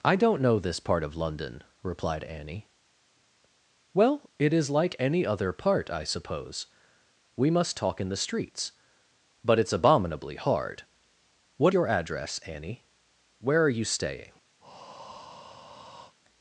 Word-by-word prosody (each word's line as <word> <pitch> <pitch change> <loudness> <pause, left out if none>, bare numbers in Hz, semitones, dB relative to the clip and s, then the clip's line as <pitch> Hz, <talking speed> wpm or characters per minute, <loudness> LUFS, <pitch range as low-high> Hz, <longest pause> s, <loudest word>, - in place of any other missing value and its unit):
"I 185 - +6
don't 220 -4 +4
know 120 -4 +5
this 90 -5 -3
part 85 -2 0
of 75 +1 -7
London," 80 -2 -6 0.2
replied - - -4
Annie. 80 +6 -12 1.2
"Well, 250 +8 +3
it 150 +1 +4
is 160 -3 +3
like 155 +5 +2
any 140 +8 +2
other 100 - -1
part, 195 - 0
I 80 -3 -5
suppose. - - -5 0.7
We 135 +6 +3
must 175 0 +1
talk 95 -2 -2
in 95 - -4
the 100 - -4
streets; - - -3 0.7
but - - +5
it's - - +1
abominably - - +3
hard. - - -2 0.7
What 175 +8 +5
your 180 -4 +3
address, 85 -7 -2
Annie? 80 - -12 0.5
Where 145 +8 +3
are 155 - +5
you 115 -3 -1
staying?" 110 - -3
120 Hz, 130 wpm, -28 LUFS, -, 1.2 s, I